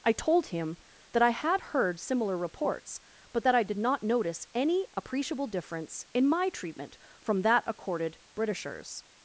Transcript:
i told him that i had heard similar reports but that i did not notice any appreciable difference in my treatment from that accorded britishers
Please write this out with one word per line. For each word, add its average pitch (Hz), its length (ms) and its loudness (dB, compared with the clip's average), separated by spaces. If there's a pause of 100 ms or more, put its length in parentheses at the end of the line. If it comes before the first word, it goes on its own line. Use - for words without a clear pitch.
i 233 80 4
told 320 360 4
him 165 300 -4 (340)
that - 100 4
i 240 80 8
had 330 300 0
heard 185 400 0
similar 220 380 -2
reports 175 640 -4 (320)
but 233 100 0
that 254 120 4
i 240 80 4
did 196 160 -2
not 247 240 0
notice 214 520 0
any 330 400 2
appreciable 269 520 -4
difference 165 680 -8
in 262 140 4
my 359 200 2
treatment 156 500 -10 (220)
from 196 220 0
that 226 240 4
accorded 165 520 -4 (160)
britishers 196 680 -6 (200)